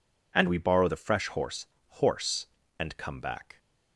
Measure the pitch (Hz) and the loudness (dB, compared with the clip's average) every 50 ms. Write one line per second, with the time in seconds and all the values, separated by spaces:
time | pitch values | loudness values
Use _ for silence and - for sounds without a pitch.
0 | _ _ _ _ _ _ - - 92 90 87 85 - 92 90 92 92 85 78 - | _ _ _ _ _ _ 0 2 2 2 0 0 2 4 6 6 4 4 0 -4
1 | - - 107 98 - - - - 67 62 - - - _ _ _ _ _ - - | 0 0 0 0 0 -4 -4 -4 -6 -4 -6 -12 -14 _ _ _ _ _ -4 2
2 | 143 117 - - - - - - - _ _ _ _ _ _ - 80 78 - - | 2 2 2 2 -6 -6 -6 -6 -8 _ _ _ _ _ _ -6 -6 -6 -6 -10
3 | - - 71 64 64 65 60 - - _ - _ _ _ _ _ _ _ _ | -10 -10 -10 -8 -8 -8 -8 -8 -12 _ -20 _ _ _ _ _ _ _ _